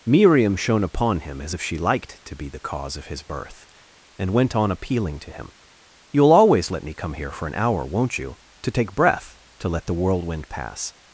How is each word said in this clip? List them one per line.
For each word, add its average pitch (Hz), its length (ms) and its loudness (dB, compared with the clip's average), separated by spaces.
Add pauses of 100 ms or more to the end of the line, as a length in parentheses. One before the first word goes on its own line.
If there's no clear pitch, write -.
Miriam 135 500 6
shone 110 280 0
upon 104 360 0
him 73 220 -10
as 78 120 -8
if 92 100 -6
she - 140 -6
liked 92 480 -4
to - 100 -14
be 71 140 -10
the 67 120 -12
cause 71 360 -8
of 71 120 -14
his 71 140 -10
birth - 440 -12 (520)
and 95 120 -2
went 123 260 2
on 107 160 2
appealing 90 480 -4
to - 100 -16
him: - 220 -16 (600)
"You'll 143 200 6
always 170 380 6
let 90 140 -4
me 78 100 -8
come 78 200 -6
here 71 180 -8
for - 140 -8
an 76 80 -8
hour, 98 320 0
won't 107 320 -2
you, 65 200 -10 (240)
to - 80 -4
take 117 260 -2
breath - 420 0 (200)
to - 100 -4
let 82 180 -2
the 95 80 -2
whirlwind 85 540 -2
pass? - 460 -10 (200)